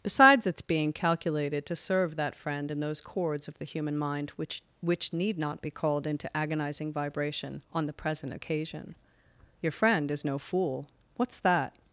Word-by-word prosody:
Besides 270 +2 +10
its 180 - -2
being 155 -2 +1
calculated 150 -4 0
to 170 - -2
serve 185 -1 +1
that 150 -2 -2
friend 145 -1 -4
in 150 - -3
those 150 0 -3
chords 155 -6 -3
of 150 - -13
the - - -7
human 150 -1 -3
mind 145 0 -2
which 155 - -6 0.2
which 175 0 0
need 185 +4 0
not 150 -1 -3
be 155 - -6
called 145 -1 -1
into 150 0 -4
agonizing 155 0 -2
vibration 145 0 -3
on 165 -2 0
the 150 - -5
present 150 -3 -4
occasion 155 +1 -5 0.7
your 160 -2 0
friend 200 -10 +4
is 145 0 -3
no 140 -1 -1
fool. 145 -4 -2 0.3
What's 245 +1 -2
that?" 180 -3 +3
155 Hz, 175 wpm, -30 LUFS, 145-170 Hz, 0.7 s, Besides